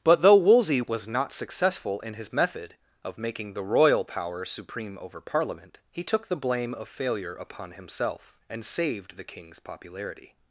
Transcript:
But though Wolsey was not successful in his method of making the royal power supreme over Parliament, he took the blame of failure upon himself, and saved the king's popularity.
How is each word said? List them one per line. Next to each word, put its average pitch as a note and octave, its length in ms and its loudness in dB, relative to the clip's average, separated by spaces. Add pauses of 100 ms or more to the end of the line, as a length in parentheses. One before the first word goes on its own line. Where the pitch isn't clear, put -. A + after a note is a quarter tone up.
But D#3+ 180 6
though G3 140 10
Wolsey F#3 460 6
was A2+ 260 -4
not B2 240 -2
successful A2 680 -2
in A2 160 -10
his A2 180 -12
method B2 420 -2 (280)
of F#2 140 -6
making A2 360 -8
the G2+ 100 -6
royal A#2 400 4
power F2+ 420 -6
supreme G#2 540 -10
over F2 220 -14
Parliament, G#2+ 580 -4 (120)
he F3 120 -8
took G#3+ 240 -2
the F3+ 80 -2
blame B2 380 -2
of A2 160 -10
failure G#2 460 -4
upon F2+ 380 -12
himself, F#2+ 600 -6 (140)
and A2+ 160 -10
saved A#2 500 -6
the F#2 80 -14
king's E2+ 360 -16
popularity. F2 760 -12 (160)